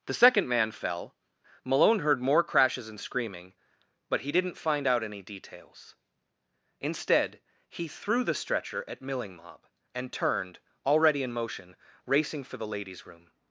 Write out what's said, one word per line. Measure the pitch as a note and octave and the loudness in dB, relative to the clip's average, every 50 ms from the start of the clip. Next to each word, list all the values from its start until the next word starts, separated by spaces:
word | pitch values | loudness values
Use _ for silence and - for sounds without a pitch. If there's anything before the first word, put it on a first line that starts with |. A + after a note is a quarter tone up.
| _ | _
The | - E3+ | -6 4
second | - A#3+ B3+ B3+ G#3+ E3+ | 6 6 6 6 4 0
man | B2+ B2 A#2 A2 A2 | 2 2 2 2 0
fell; | - - - F2+ F2 F2 G2 C3 _ _ _ _ _ _ _ - - - _ | -2 -4 -4 -2 -2 -2 -6 -8 _ _ _ _ _ _ _ -20 -20 -12 _
Malone | B2+ C3+ C#3+ D#3+ G3+ A3+ G3 | 2 4 6 6 6 6 4
heard | D3 D3+ C#3+ B2 | 2 2 2 2
more | B2 C3 C#3+ E3 D#3+ | 2 4 4 4 4
crashes | - - D3 C3 B2+ - C3 A2 A2 | 4 4 4 4 4 2 -4 -8 -10
and | G#2+ G#2 | -12 -12
screaming, | - - - B2+ A#2+ G#2+ F#2+ F2 F2+ F#2 _ _ _ _ _ _ _ _ _ _ _ _ | -12 -6 -4 -4 -4 -4 -6 -10 -12 -16 _ _ _ _ _ _ _ _ _ _ _ _
but | C3 A2 | -4 -2
he | A2 C#3 | -2 0
didn't | C#3 F3 F3+ F3+ - | 0 0 0 0 -8
find | - - D#3+ D3 D3 C#3 | -2 0 0 0 2 2
out | C3+ B2 A#2+ A2+ | 2 2 2 0
any | G#2+ G#2 G2+ | -4 -8 -10
details. | F#2 - G#2 F#2+ - - F#2 F2 E2+ - - - - - - _ _ _ _ _ _ _ _ _ _ _ _ _ _ _ _ _ | -12 -12 -12 -12 -12 -14 -16 -16 -16 -18 -20 -20 -20 -20 -20 _ _ _ _ _ _ _ _ _ _ _ _ _ _ _ _ _
Instead, | - D3 E3+ - - - F3 C#3+ G#2+ F#2+ G2 - _ _ _ _ _ _ | -6 -6 -4 -4 2 4 4 4 4 0 -6 -16 _ _ _ _ _ _
he | - - E3+ | -6 -6 -6
threw | D#3 - - - G3+ A3+ B3+ A#3 | -6 -6 -8 -2 0 0 0 0
the | F3+ D3 | 0 -2
stretcher | - - - A#2 F#2 - - - G2+ - | -4 -2 -2 -2 -2 -2 -4 -8 -8 -8
at | - - _ | -8 -12 _
milling | C3 C3+ C3+ B2+ A2+ G2 F#2 | -6 -4 -4 -4 -4 -6 -10
mob | E2 E2+ E2+ D#2+ - _ _ _ _ _ _ _ | -14 -14 -16 -18 -18 _ _ _ _ _ _ _
and | B2+ B2+ B2 | -8 -6 -6
turned, | - - E3+ D3+ A#2 G2+ F#2 F#2 F2+ - _ _ _ _ _ | -4 -2 0 0 0 0 -4 -6 -12 -18 _ _ _ _ _
already | C3+ D3 D#3 D#3+ D#3+ C#3+ C#3+ C3 | 2 4 6 6 4 4 2 -2
in | B2 | -2
motion, | A#2+ A#2+ A#2 A2+ - - F#2 F2+ F2+ _ - - - _ _ | -2 -4 -4 -4 -6 -10 -12 -16 -20 _ -20 -20 -20 _ _
racing | - C3 D3+ D#3 - - D3 C3 | 0 2 2 2 0 -6 -8 -6
for | - - | -8 -6
the | A2+ A2 | -6 -4
ladies' | G#2+ G#2+ G#2 G2+ F#2+ F#2 - - | -4 -4 -6 -6 -8 -12 -12 -14
room. | F2+ E2+ E2+ E2+ F2 _ _ _ _ | -16 -18 -20 -20 _ _ _ _ _